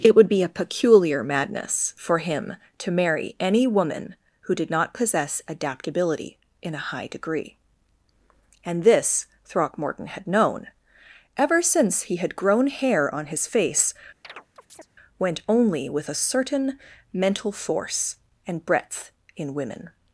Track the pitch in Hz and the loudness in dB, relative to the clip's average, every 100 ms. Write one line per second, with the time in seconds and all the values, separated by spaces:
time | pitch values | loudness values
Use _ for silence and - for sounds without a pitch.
0 | 226 220 196 196 175 - 175 - 240 214 | 10 8 6 4 0 -4 -6 0 6 6
1 | 170 143 131 139 139 - - - - - | 6 -2 0 -2 -2 -6 -6 -4 -4 -6
2 | - 165 165 147 - - _ _ - 175 | -2 -2 0 -4 -6 -14 _ _ -4 0
3 | 175 151 - - 185 220 254 202 165 - | 0 -2 -6 -4 0 2 2 2 0 -4
4 | - - _ _ - 180 160 160 165 - | -10 -16 _ _ -4 -2 0 -2 -2 -2
5 | 240 165 147 - - 156 147 131 - 151 | -2 0 -2 -8 -10 -6 -6 -6 -6 -2
6 | 175 147 - _ _ _ 175 151 - 156 | -2 -2 -6 _ _ _ -10 -8 -8 -10
7 | 98 170 - 156 - _ _ _ _ _ | -10 -10 -6 -6 -8 _ _ _ _ _
8 | _ _ _ _ _ _ 180 175 180 180 | _ _ _ _ _ _ -6 4 6 6
9 | - - - _ - 185 151 - 147 - | 2 -4 -6 _ -6 -2 -2 -2 -8 -6
10 | - - - 196 175 - - _ _ _ | -12 -12 -2 2 2 0 -14 _ _ _
11 | - - _ - 285 330 349 349 214 - | -20 -20 _ -2 2 2 2 2 2 0
12 | - 175 180 - 196 214 277 - 262 185 | -4 -4 -4 0 2 4 2 0 0 2
13 | 143 147 147 156 - 240 160 - - - | 2 -2 -6 -6 -2 0 0 0 -2 -4
14 | - - - - _ - _ - - - | -20 -20 -20 -20 _ -20 _ -20 -20 -20
15 | _ _ 185 156 - 226 233 156 131 147 | _ _ -4 -2 0 4 4 2 -4 -4
16 | - - - 262 262 285 269 269 - - | -4 -4 -2 0 0 -2 -2 -6 -18 -20
17 | _ 185 190 202 208 202 - 160 - - | _ 0 0 0 -4 -6 -4 -4 -4 -6
18 | - - _ _ - 170 - 165 - - | -6 -8 _ _ -8 -8 0 -2 -2 -14
19 | - _ _ - 147 143 - - 170 _ | -14 _ _ -10 -8 -6 -8 -10 -16 _
20 | _ | _